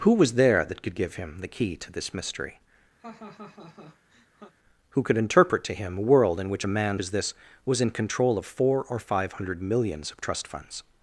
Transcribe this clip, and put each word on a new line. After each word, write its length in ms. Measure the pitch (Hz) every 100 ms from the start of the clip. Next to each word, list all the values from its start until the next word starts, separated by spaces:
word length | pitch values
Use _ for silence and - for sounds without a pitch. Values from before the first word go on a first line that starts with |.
Who 140 | 208
was 180 | 233 139
there 320 | 117 131 98
that 160 | 76 -
could 140 | 110
give 220 | 92 90 -
him 200 | 85 82
the 60 | 92
key 280 | - 107
to 160 | 80 -
this 200 | 87 -
mystery, 480 | 92 - - 69 - _ _ _ _ 233 220 208 185 196 - 165 - 151 _ _ _ _ _ - _ _ _ _
who 100 | 139
could 140 | 120 113
interpret 460 | 110 175 180 104 -
to 100 | 92
him 240 | 95 92
a 120 | 110
world 280 | 139 104 87
in 100 | 95
which 160 | 98
a 100 | 101
man 240 | 104 104 98
as 120 | 90
this 240 | 101 - - - - -
was 160 | 123
in 80 | 117
control 480 | - 110 - 127 101
of 80 | -
four 400 | - 131 135 -
or 100 | 120
five 360 | - 98 95
hundred 280 | - 95 87
millions 480 | 95 117 110 76 76
of 120 | -
trust 260 | - 87 -
funds? 360 | 71 - - - _